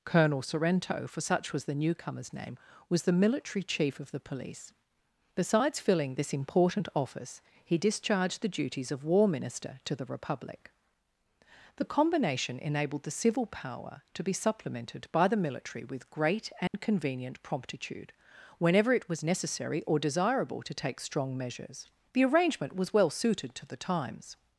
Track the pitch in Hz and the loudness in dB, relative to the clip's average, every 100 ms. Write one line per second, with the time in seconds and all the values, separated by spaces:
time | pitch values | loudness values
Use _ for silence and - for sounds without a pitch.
0 | - 170 156 139 - 160 165 185 - - | 4 6 6 2 -2 0 2 2 0 -6
1 | - - - 185 - 143 - 143 156 165 | -4 -6 -2 -2 0 -4 -4 -2 0 -2
2 | - 127 123 135 110 127 - - _ 175 | -6 -8 -10 -10 -10 -12 -18 -20 _ 2
3 | - 180 208 285 - 202 170 - 147 - | 4 6 6 2 -4 -6 -4 0 0 0
4 | 143 147 - 135 - - - _ _ _ | -10 -10 -6 -8 -8 -12 -18 _ _ _
5 | _ _ _ - 175 220 285 - - 175 | _ _ _ -2 2 4 2 0 2 4
6 | 139 131 147 139 139 180 175 - 170 156 | 2 -2 -2 -2 2 6 6 4 0 0
7 | 127 - 120 - _ _ _ 170 202 208 | -2 -6 -12 -16 _ _ _ 2 2 0
8 | - 196 185 - 214 165 139 - 127 139 | 0 2 2 0 -4 -2 -2 -2 -4 -4
9 | 151 185 214 139 123 - - 135 - 147 | 4 6 6 2 -4 -6 -10 -10 -6 -4
10 | 127 - - 143 - - - _ _ _ | -4 -6 -4 -6 -6 -14 -20 _ _ _
11 | _ _ _ _ _ - - - - - | _ _ _ _ _ -20 -20 -6 0 2
12 | 320 330 185 127 - 123 - 147 147 143 | 4 4 2 0 -4 -4 -2 0 0 -4
13 | - - 226 233 226 - 135 117 - 143 | -6 2 2 2 -4 -6 -10 -10 -10 -14
14 | _ - 180 185 - - 135 120 117 - | _ -6 -4 0 -2 -2 -8 -8 -8 -12
15 | - 165 185 220 160 123 - 117 120 131 | -2 2 4 4 0 -2 -8 -10 -8 -12
16 | - 151 156 214 - - 180 - - 202 | -10 0 2 0 -6 -6 -4 -2 0 0
17 | 143 127 127 - - 143 - 135 - - | 0 -4 -8 -12 -6 -6 -6 -12 -10 -12
18 | - _ _ - - - 170 190 220 254 | -14 _ _ -20 -20 0 4 6 4 2
19 | - 165 156 185 160 - 123 151 - 151 | 0 -4 0 -2 -2 -6 -4 -4 0 2
20 | 147 143 196 262 143 - - 127 143 - | 2 0 0 0 -2 -6 -8 -6 -6 -6
21 | - 156 135 131 127 - - 131 - _ | -4 -4 -2 -4 -6 -8 -14 -16 -18 _
22 | _ 254 262 320 359 - 139 185 185 214 | _ 2 4 6 4 0 -4 -2 2 4
23 | 170 - 233 208 127 - - 135 - 175 | 4 4 0 0 -4 -12 -14 -10 -2 -2
24 | 131 - - - _ | -2 -10 -16 -20 _